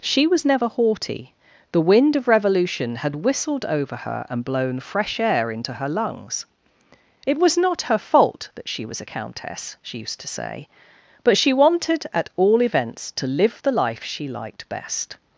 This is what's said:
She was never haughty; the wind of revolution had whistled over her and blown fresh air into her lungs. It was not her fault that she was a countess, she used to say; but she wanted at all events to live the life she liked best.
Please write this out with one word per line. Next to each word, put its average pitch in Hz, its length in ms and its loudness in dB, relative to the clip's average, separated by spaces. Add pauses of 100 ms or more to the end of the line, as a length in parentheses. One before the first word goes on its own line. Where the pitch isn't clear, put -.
She 277 220 2
was 339 180 2
never 262 240 2
haughty; 214 640 -2 (420)
the 175 60 4
wind 226 360 6
of 262 120 0
revolution 190 720 2
had 147 260 -4
whistled 277 420 -2
over 143 320 -2
her 113 340 -6
and 120 120 -2
blown 131 360 -2
fresh - 400 -4
air 143 320 0
into 113 240 -8
her 135 120 -6
lungs. 147 600 -6 (800)
It 285 100 0
was 349 180 4
not 359 280 0
her 214 160 0
fault - 560 2
that - 120 -12
she - 160 -8
was 117 160 -8
a - 60 -12
countess, - 800 -10
she - 140 -12
used - 240 -10
to - 80 -12
say; - 400 -10 (560)
but 240 120 6
she 285 140 2
wanted 320 600 4
at 165 240 -2
all 214 260 6
events 131 540 -2
to 139 100 -4
live 156 360 0
the 269 100 2
life 123 300 -2
she - 260 -8
liked 113 400 -10
best. - 480 -8 (200)